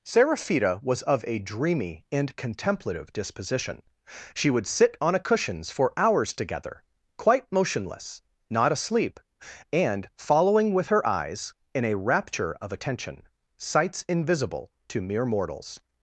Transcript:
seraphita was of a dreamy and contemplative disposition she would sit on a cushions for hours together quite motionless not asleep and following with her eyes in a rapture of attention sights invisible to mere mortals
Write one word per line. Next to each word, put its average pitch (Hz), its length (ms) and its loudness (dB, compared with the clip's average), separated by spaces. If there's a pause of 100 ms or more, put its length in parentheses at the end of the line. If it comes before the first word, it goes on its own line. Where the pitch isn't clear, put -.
seraphita 160 760 4
was 127 220 0
of 135 240 2
a 117 100 -2
dreamy 104 720 -2
and 143 240 -2
contemplative 113 760 -4
disposition 104 720 -6 (500)
she - 160 2
would 120 160 2
sit - 340 2
on 165 140 2
a 190 60 0
cushions 104 500 -2
for - 260 0
hours 185 380 2
together - 500 -8 (340)
quite 254 340 4
motionless 156 720 -4 (260)
not 113 220 4
asleep 175 480 -2 (520)
and 120 460 0
following 202 560 4
with 185 140 0
her 214 200 2
eyes 90 480 -2 (220)
in 127 100 0
a 107 100 2
rapture 101 680 -2
of 101 100 -8
attention - 520 -8 (340)
sights - 500 0
invisible 139 640 0 (160)
to 113 140 -4
mere 101 240 -2
mortals 95 560 -4 (220)